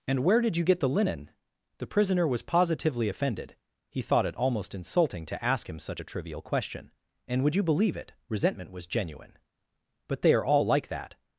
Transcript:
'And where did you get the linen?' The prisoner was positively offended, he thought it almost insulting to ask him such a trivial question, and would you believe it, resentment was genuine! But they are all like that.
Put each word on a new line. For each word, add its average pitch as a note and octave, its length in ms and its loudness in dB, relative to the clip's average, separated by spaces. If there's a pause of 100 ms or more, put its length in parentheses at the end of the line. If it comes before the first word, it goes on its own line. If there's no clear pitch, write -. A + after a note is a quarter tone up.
'And C3 160 0
where G#3+ 180 4
did G#3+ 160 0
you E3+ 60 0
get F3+ 160 4
the C3 100 2
linen?' A#2+ 400 -2 (480)
The A#2 100 -8
prisoner F3+ 400 2
was B2 140 0
positively D#3 680 2
offended, F#2+ 460 -4 (340)
he C3 120 -4
thought A#2 240 2
it F2 100 -2
almost A#2+ 380 -2
insulting F2+ 540 0
to - 160 -6
ask B2+ 260 -2
him E2 100 -8
such F2 220 -6
a F2 40 -8
trivial D#2+ 380 -8
question, - 500 -6 (360)
and B2+ 160 0
would D3 120 0
you G3 80 0
believe D#3+ 340 0
it, - 160 -12 (140)
resentment G#2+ 440 -2
was F2+ 160 -10
genuine! E2+ 500 -6 (720)
But C#3 140 -4
they E3 120 6
are A2 120 2
all C#3 200 4
like B2+ 220 2
that. - 280 -8 (240)